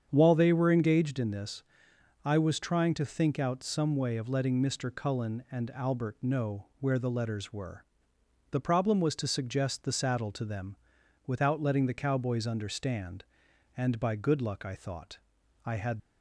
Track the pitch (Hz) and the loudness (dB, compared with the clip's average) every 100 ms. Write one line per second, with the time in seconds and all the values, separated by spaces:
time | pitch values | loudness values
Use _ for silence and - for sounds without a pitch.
0 | _ 139 160 160 170 170 170 170 160 160 | _ 6 8 8 6 6 6 6 6 4
1 | 156 131 113 101 104 - _ _ _ _ | 2 0 -2 -2 -8 -12 _ _ _ _
2 | _ _ 143 156 160 147 - 170 170 156 | _ _ 0 2 2 0 -2 0 2 0
3 | 143 - 160 143 131 127 - - 151 143 | -4 0 0 2 -2 -4 -6 -2 0 0
4 | 127 113 113 131 131 127 135 - 127 - | 0 -2 -2 0 2 2 0 -2 -6 -4
5 | 143 131 113 113 - 127 117 131 131 127 | -2 -2 -2 -4 -6 -6 -6 -4 -2 -2
6 | 113 - 127 135 110 101 - _ 135 127 | -4 -4 -2 0 -2 -6 -12 _ 0 0
7 | 123 120 113 104 95 104 87 85 _ _ | 0 -2 -2 -4 -6 -10 -10 -12 _ _
8 | _ _ _ _ _ 139 - 175 190 208 | _ _ _ _ _ -4 2 2 4 2
9 | 160 - - - 127 139 135 - - - | 2 -2 -4 -4 -2 0 -2 -2 -4 -2
10 | 131 123 110 - 107 101 95 101 _ _ | 0 0 -4 -6 -6 -6 -8 -12 _ _
11 | _ _ - 127 143 156 147 139 131 123 | _ _ -6 0 0 2 0 2 0 -2
12 | 143 135 123 120 113 113 104 - 135 117 | -2 0 0 -2 -2 -4 -4 -4 -4 -4
13 | 90 - - _ _ _ _ - 127 113 | -6 -12 -16 _ _ _ _ -2 -2 0
14 | 117 110 139 147 113 98 95 95 - 85 | -2 0 0 0 0 -6 -10 -10 -10 -12
15 | - - _ _ _ _ - 110 117 110 | -12 -20 _ _ _ _ -8 -6 -4 -6
16 | _ _ | _ _